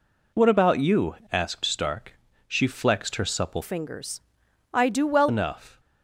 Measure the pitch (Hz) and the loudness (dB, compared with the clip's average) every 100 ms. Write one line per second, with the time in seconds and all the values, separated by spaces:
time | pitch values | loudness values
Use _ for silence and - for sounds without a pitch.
0 | _ _ _ - 226 208 185 143 147 202 | _ _ _ 2 4 6 4 4 2 2
1 | 85 - - 90 85 - - - 78 76 | 0 -6 -6 -4 -4 -4 -6 -2 -4 -4
2 | - _ _ _ _ - 131 - 123 104 | -12 _ _ _ _ -2 -2 0 0 0
3 | - - 98 - 92 87 - 180 151 - | -4 -6 -6 -4 -4 -6 -6 -8 -8 -12
4 | - - _ _ _ _ _ 240 247 220 | -12 -14 _ _ _ _ _ 0 0 0
5 | 294 285 285 113 82 - - _ _ _ | 2 2 2 2 -2 -6 -20 _ _ _